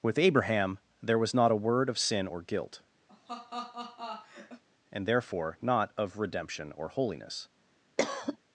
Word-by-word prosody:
With 115 +2 +1
Abraham 110 - +5 0.2
there 115 +1 +4
was 115 -1 +2
not 120 -2 +6
a - - +6
word 120 +5 +3
of 125 - -1
sin 100 -4 +3
or 85 -2 -7
guilt, 85 - -5 2.1
and 100 -1 -6
therefore 90 -9 0
not 120 -4 +3
of 105 -1 -3
redemption 105 - -5
or - - -8
holiness. - - -4
110 Hz, 125 wpm, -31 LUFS, 95-120 Hz, 2.1 s, not